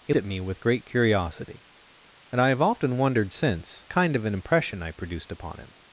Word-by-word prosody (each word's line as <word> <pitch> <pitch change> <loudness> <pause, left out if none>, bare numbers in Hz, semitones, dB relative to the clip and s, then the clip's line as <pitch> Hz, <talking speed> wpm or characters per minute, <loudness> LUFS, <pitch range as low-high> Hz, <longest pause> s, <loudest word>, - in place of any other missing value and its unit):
He 145 - +1
at - - +2
me 95 -2 -5
with 95 0 -7
great 120 +1 +1
curiosity, 110 -8 0 0.7
and 125 - 0
I 130 +1 +6
have 135 +3 +2
often 150 - +2
wondered 115 -8 +2
since 90 -2 -3
kind 180 -5 +2
of 115 - -2
an 110 -2 -2
impression 100 - 0
I 80 -1 -7
produced 85 0 -9
upon - - -11
him. - - -18
110 Hz, 200 wpm, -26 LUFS, 95-135 Hz, 0.7 s, I